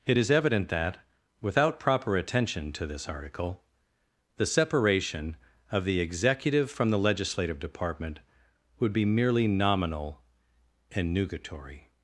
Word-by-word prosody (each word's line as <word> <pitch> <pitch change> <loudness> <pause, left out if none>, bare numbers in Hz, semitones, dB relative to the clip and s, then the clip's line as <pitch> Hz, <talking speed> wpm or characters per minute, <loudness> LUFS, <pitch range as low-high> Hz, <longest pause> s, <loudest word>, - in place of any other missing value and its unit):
It 125 -1 +4
is 120 +2 +3
evident 145 - +4
that, 85 +2 -2 0.4
without 145 +10 +3
proper 130 -7 +2
attention 90 -5 -1
to 80 - -5
this 75 0 -9
article, 85 +5 -8 0.8
the - - +1
separation 95 - +2 0.3
of 100 -2 0
the 95 -2 +1
executive 135 - +1
from 120 -5 0
the 105 - +3
legislative 100 -6 0
department 80 +1 -7 0.6
would 115 -4 0
be 110 - +2
merely 115 +2 +3
nominal 85 - 0 0.7
and 85 -1 -2
nugatory. 75 -7 -6
100 Hz, 125 wpm, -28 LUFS, 80-120 Hz, 0.8 s, It